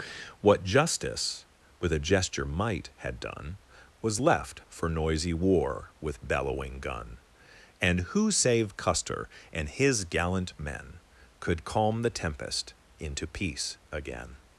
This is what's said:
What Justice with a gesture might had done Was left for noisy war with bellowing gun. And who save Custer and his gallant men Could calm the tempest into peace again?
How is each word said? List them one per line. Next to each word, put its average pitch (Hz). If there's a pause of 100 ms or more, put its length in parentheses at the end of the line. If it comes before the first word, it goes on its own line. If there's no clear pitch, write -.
(400)
What 101
Justice 95 (340)
with 85
a 78
gesture 85
might 87
had 62
done 80 (440)
Was 113
left 127
for -
noisy 80
war 80
with 76
bellowing 67
gun. 57 (640)
And 90
who 214
save 117
Custer - (240)
and 78
his 127
gallant 90
men 76 (400)
Could -
calm 110
the 120
tempest - (240)
into 76
peace - (120)
again? 64 (180)